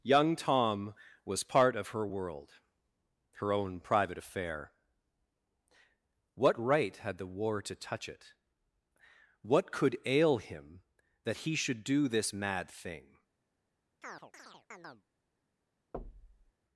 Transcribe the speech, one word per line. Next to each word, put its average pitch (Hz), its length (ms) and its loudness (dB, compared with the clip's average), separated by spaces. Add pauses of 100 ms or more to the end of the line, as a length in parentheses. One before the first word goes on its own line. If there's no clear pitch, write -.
Young 147 320 6
Tom 107 600 0 (300)
was 95 180 -4
part 127 320 4
of 101 140 -6
her 110 180 -4
world 90 500 -8 (800)
her 101 160 0
own 95 300 0
private 98 360 2
affair. 80 540 -6 (1600)
What 127 220 4
right 120 380 0
had 98 220 -8
the 95 80 -8
war 101 380 -4
to 95 120 -10
touch - 320 -10
it? - 240 -18 (1080)
What 139 300 4
could 131 340 2
ail 143 320 4
him 80 460 -14 (400)
that - 200 -4
he 160 100 -2
should 123 300 -4
do 139 240 2
this 110 240 0
mad 98 380 -4
thing? - 480 -14 (3500)